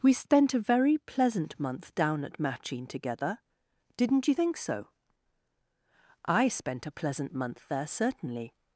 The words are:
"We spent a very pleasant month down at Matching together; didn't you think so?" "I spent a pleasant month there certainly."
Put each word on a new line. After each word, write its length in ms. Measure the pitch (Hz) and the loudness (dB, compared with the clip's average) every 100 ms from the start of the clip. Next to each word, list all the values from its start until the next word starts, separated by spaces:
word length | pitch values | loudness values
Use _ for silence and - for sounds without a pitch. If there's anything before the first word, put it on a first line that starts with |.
"We 120 | 269 | 6
spent 420 | 254 - 285 277 | 4 4 6 6
a 40 | 254 | 2
very 380 | 208 247 277 302 | 2 4 4 2
pleasant 640 | - - 254 220 156 - | 0 0 2 2 -4 -4
month 340 | 139 127 - | -6 -6 -8
down 300 | - 156 151 | 0 0 0
at 160 | 139 - | -6 -4
Matching 480 | 139 131 - 123 127 | -4 -4 -8 -10 -8
together; 520 | 127 127 117 143 214 _ _ _ _ _ - | -8 -6 -4 -6 -6 _ _ _ _ _ -2
didn't 300 | 240 269 277 | 2 2 2
you 60 | |
think 240 | 269 339 | 2 0
so?" 340 | 320 - 107 104 _ _ _ _ _ _ _ _ _ _ _ _ _ | -2 -6 -6 -8 _ _ _ _ _ _ _ _ _ _ _ _ _
"I 260 | - 175 254 | 0 2 2
spent 360 | - - 127 | 0 -6 -6
a 60 | 151 | -10
pleasant 420 | - 151 - 139 | -4 -4 -4 -6
month 340 | 135 123 117 _ | -4 -6 -6 _
there 200 | 139 147 | -6 -4
certainly." 680 | - 233 - 123 120 117 _ _ | -2 -2 -2 -8 -8 -10 _ _